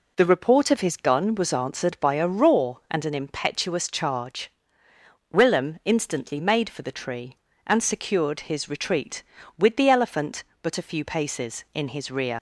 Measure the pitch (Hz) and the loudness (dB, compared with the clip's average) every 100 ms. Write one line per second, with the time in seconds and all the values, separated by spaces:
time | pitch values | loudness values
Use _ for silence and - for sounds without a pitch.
0 | _ - 175 180 - 262 285 190 180 - | _ 0 4 4 6 4 4 2 0 0
1 | 151 160 202 214 175 135 131 - 175 - | 2 2 0 -2 0 0 -2 -2 -2 0
2 | 143 147 175 196 311 233 123 123 _ 160 | 0 2 -2 2 4 4 0 -6 _ -4
3 | 151 143 143 - - - - 175 - - | -4 -6 -6 -6 -6 -4 -4 -4 -4 -4
4 | 156 127 123 - - _ _ _ _ _ | -4 -4 -6 -12 -14 _ _ _ _ _
5 | _ _ _ 170 254 160 139 160 - 226 | _ _ _ 4 6 4 0 -6 0 0
6 | - 151 - 143 180 233 233 - 139 - | 0 -6 -4 -4 0 0 0 -8 -12 -10
7 | - 123 123 - _ _ - 220 202 - | -8 -8 -10 -18 _ _ 0 0 0 -6
8 | - 190 147 151 - 151 - 147 - 165 | -2 0 0 -4 -6 -6 -6 -8 -2 -2
9 | - - _ - - - 208 226 269 254 | -4 -14 _ -20 -20 0 0 4 4 6
10 | 233 156 147 - - _ 160 - - 160 | 4 -2 -4 -8 -16 _ -4 -4 -6 -6
11 | 147 165 147 - 120 - - 160 139 143 | -4 -4 -4 -4 -8 -10 -10 -6 -6 -6
12 | - 135 127 117 | -6 -4 -4 -4